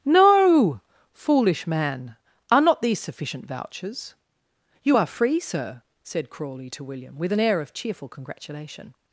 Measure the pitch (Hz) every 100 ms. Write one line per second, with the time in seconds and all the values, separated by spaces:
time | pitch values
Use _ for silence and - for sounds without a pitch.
0 | 269 359 392 392 381 320 196 113 _ _
1 | _ _ - 285 214 165 - 160 151 131
2 | 123 113 _ _ _ 247 320 302 240 208
3 | - - 151 127 131 131 - - 185 254
4 | - _ _ _ _ _ _ _ 277 262
5 | 160 - 240 320 - 160 113 120 _ _
6 | - 170 143 - 147 131 127 - 135 135
7 | 127 135 175 208 226 185 143 - 233 190
8 | 135 - 131 - - 147 151 - - _
9 | _